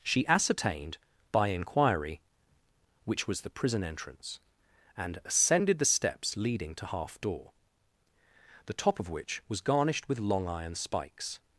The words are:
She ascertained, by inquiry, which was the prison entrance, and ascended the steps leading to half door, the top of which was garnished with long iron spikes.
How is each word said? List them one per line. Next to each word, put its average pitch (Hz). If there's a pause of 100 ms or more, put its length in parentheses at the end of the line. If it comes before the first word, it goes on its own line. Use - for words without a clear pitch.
She -
ascertained, 85 (340)
by 104
inquiry, 90 (840)
which -
was 101
the -
prison 113
entrance, - (580)
and 87
ascended 180
the -
steps -
leading 101
to -
half 85
door, 85 (1120)
the -
top -
of 87
which -
was 104
garnished 143
with 127
long 98
iron 82
spikes. - (180)